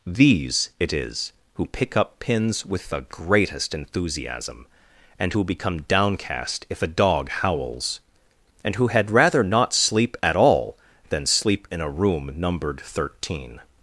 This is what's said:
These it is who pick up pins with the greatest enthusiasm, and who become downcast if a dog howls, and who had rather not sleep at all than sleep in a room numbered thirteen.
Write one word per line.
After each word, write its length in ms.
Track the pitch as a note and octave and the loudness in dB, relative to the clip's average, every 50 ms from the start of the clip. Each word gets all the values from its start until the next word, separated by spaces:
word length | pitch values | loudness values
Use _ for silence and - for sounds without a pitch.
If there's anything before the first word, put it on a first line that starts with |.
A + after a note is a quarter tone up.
| _ | _
These 640 | F#2+ F2 A2 C#3 D3 A#2 D#2+ C2+ B1 A#1+ - - - _ _ | -6 4 6 6 6 6 4 0 -2 -2 -4 -4 -4 _ _
it 140 | F2 D#2+ E2 | -2 -2 0
is 380 | D2 B1+ A#1 A1+ - - - _ _ _ _ _ | -4 -4 -4 -6 -8 -10 -10 _ _ _ _ _
who 140 | - F2 | -6 -6
pick 280 | - - - C3 - - | -6 -2 -4 -4 0 2
up 240 | A2 G2+ - _ _ | 0 0 0 _ _
pins 460 | - - A#2+ A2 A2 A2+ G#2+ - - | -2 -2 0 0 2 0 -2 -4 -4
with 240 | - F#2+ F2 - - | -6 -6 -6 -4 -6
the 120 | - C#2+ | -8 -8
greatest 760 | C2 _ - - E2+ E2+ G#2 G#2+ G2 - D2 C#2 - - - | -8 _ -14 -10 0 4 4 4 4 2 -2 -8 -6 -6 -6
enthusiasm, 920 | D#2 C#2+ - - F#2+ F2 E2 D2+ D2+ B1+ A#1+ A#1+ B1 - A#1+ A#1 A#1 A#1+ _ _ _ _ _ _ _ - _ _ - | -8 -8 -6 -4 -4 -4 -2 -4 -6 -6 -8 -10 -10 -10 -12 -14 -14 -20 _ _ _ _ _ _ _ -20 _ _ -4
and 140 | F#2+ F#2 | -4 0
who 120 | - G#2+ | 0 0
become 400 | G2 F2 F#2 - - G2+ F2+ F2 | 0 0 -4 -4 -2 -4 -4 -4
downcast 840 | D2+ - F#2+ F#2+ G2+ G2+ G2 - - - D2 B1 B1 - - - - _ | -2 2 2 4 4 2 0 -2 -6 -8 -8 -6 -6 -8 -8 -10 -8 _
if 120 | - - | -4 -4
a 40 | G2+ | -4
dog 420 | E2 E2 - G#2 F#2+ E2 C#2+ C2+ - | -2 2 2 4 4 4 2 -2 -4
howls, 720 | - - - F#2+ E2+ C#2+ C2 B1 A#1+ B1+ - - - - _ _ _ _ _ _ _ _ _ _ _ _ | -4 -2 0 0 0 -2 -4 -6 -8 -8 -8 -8 -8 -10 _ _ _ _ _ _ _ _ _ _ _ _
and 140 | - - G2 | -6 -4 0
who 100 | - B2 | 0 0
had 240 | A#2 - A2+ G2+ G#2 | 4 4 2 2 4
rather 320 | G#2+ A#2+ D3 F3+ - C#3+ | 4 4 6 6 4 2
not 320 | G#2 F#2 G#2 A#2 B2+ - - | 2 4 4 2 2 2 2
sleep 420 | - - - G#2+ A2 A#2 A#2 - - | 0 0 2 2 2 2 2 -2 -2
at 140 | - E2+ E2 | 0 2 4
all 420 | F2+ A#2+ D3 G#2 C2+ A#1 - - _ _ _ _ _ _ - | 6 6 6 6 4 0 -6 -12 _ _ _ _ _ _ -6
than 180 | - D2+ C#2+ | -4 -4 0
sleep 400 | - - - - G#2+ G2+ - - _ | 0 0 0 2 0 0 0 -2 _
in 100 | F2+ E2+ | -6 -6
a 100 | D#2+ D2 | -4 -4
room 420 | C#2+ D#2 G2+ G2+ F2 D2+ C2+ C#2 C#2 | -2 2 2 2 2 0 -4 -8 -6
numbered 440 | D#2 F2 F2+ F2+ D#2+ D#2 D2+ C#2+ C#2 | -4 -2 -2 -2 -2 -4 -4 -6 -8
thirteen. 800 | - - - - D2 C#2 - _ - - F2+ D2 C2 A#1+ A1+ - - _ _ _ | -12 -6 -4 -4 -4 -4 -6 _ -8 -8 -8 -8 -8 -12 -16 -18 -20 _ _ _